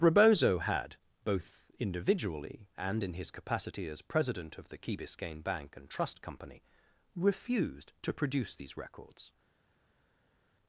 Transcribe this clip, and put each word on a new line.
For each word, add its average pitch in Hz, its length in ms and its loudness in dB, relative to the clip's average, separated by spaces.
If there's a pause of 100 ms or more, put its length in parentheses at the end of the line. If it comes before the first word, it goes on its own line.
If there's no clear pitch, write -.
Rebozo 165 560 8
had, 78 380 -2 (280)
both - 540 -2
individually 101 1000 -2
and 98 260 -2
in 90 120 -4
his 90 180 -6
capacity - 560 -6
as 76 120 -8
president 113 560 -2
of 90 120 -14
the - 100 -14
Key - 180 -4
Biscayne 80 480 -8
Bank 80 320 -6
and 67 140 -18
Trust - 340 -6
Company, - 400 -12 (540)
refused 175 840 -2
to - 100 -2
produce 135 440 -2
these 69 200 -12
records. - 560 -14 (1400)